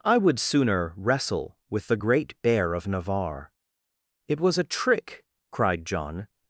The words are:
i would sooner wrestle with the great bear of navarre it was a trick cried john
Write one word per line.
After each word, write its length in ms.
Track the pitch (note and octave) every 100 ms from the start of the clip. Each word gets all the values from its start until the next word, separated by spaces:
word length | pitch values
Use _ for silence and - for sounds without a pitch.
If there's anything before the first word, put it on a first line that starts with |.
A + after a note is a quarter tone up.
i 140 | - A#3+
would 220 | F#3+ B2+
sooner 540 | - C#3+ B2 F#2 E2+
wrestle 640 | F#2 G2 C3+ - F2 C2+ _ _
with 180 | G#2 -
the 100 |
great 460 | A2 G#2+ C3+ C3+ -
bear 320 | A#2 A2+ F2
of 140 | F2 G2
navarre 640 | F#2+ F2+ G2 E2+ C#2+ C#2+ _ _ _ _ _ _ _ -
it 120 | D3
was 180 | F3+ E3+
a 60 |
trick 600 | D#3 - B3+ A#3 - - _ _ _
cried 360 | - G#2 E2+ D#2+
john 420 | F2+ D2 E2 G#2+ _